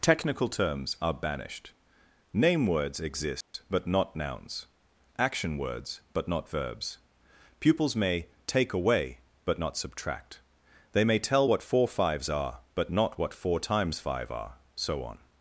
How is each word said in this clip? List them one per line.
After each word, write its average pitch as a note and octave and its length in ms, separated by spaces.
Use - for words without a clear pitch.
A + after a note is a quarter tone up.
Technical D3+ 480
terms C#2+ 500
are E2 140
banished: C#2 600
"name E3 320
words" D2+ 340
exist D2 680
but F#2 160
not F#2 300
nouns; B1+ 500
"action F2+ 400
words" B1 420
but E2+ 160
not E2 220
verbs; C2 480
pupils D#3 360
may F2+ 300
"take - 260
away," F2+ 460
but E2+ 140
not D#2 180
subtract; - 640
they G#2 100
may A2 160
tell C3+ 300
what A2 160
four B2+ 240
fives D#2+ 420
are, C#2+ 300
but E2+ 160
not G2+ 260
what E2 160
four F2 260
times G2 400
five B1+ 320
are, A1 260
so C#2+ 280
on. A1+ 140